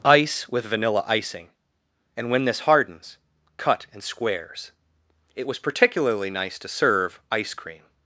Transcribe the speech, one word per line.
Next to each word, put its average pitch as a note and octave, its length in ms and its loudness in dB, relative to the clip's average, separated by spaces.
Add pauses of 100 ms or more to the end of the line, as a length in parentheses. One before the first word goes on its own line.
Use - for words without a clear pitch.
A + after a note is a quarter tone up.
Ice D3 460 4
with B2 160 -2
vanilla A2 400 0
icing; G#2 440 -4 (680)
and A#2 140 -4
when C3 140 2
this A#2+ 160 0
hardens, B2+ 580 2 (380)
cut - 360 0
in G#2 80 -16
squares. F#2+ 720 -6 (640)
It B2+ 100 -6
was C3+ 140 -6
particularly C3 720 2
nice F#2+ 260 -6
to - 100 -14
serve G2 520 0 (120)
ice A2 220 -4
cream. D#2+ 300 -16 (220)